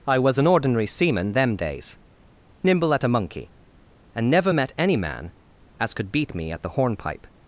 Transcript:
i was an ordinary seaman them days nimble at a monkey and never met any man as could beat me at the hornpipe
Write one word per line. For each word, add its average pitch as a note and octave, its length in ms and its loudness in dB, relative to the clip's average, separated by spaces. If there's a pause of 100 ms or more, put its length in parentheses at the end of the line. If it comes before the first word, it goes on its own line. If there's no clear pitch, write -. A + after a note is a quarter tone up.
i C3 120 4
was C3 180 4
an C#3 100 4
ordinary C3 400 4
seaman G#2 460 0
them B2 220 2
days D2 420 -6 (640)
nimble E3+ 300 2
at C3+ 100 0
a C3+ 40 0
monkey G#2 440 -2 (640)
and A2+ 140 0
never F3 240 2
met C#3+ 260 0
any E3+ 200 2
man D#2 360 -6 (460)
as A2+ 140 -4
could G2 180 -6
beat D3 220 -4
me D#2+ 180 -6
at E2 120 -8
the E2+ 60 -8
hornpipe A2+ 580 -4 (200)